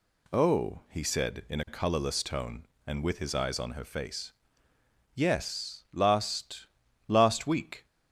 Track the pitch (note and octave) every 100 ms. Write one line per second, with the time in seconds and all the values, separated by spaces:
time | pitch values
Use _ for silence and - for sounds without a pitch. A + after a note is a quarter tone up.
0 | _ _ _ A2+ E3+ A2 A1 A#1+ _ E2+
1 | D2 D#2 B1 - - D2+ D2+ - F2+ E2
2 | C#2 - - C#2 B1 A#1 - _ - C#2+
3 | D#2+ - C#2+ C#2 C2 C2 B1 B1+ - D#2
4 | C2+ - - _ _ _ _ _ _ _
5 | _ - E3 G2 - - - - _ E2+
6 | G2+ G#2 - - - - - _ _ _
7 | - A2 A2+ A2+ - D#3+ - - _ _
8 | _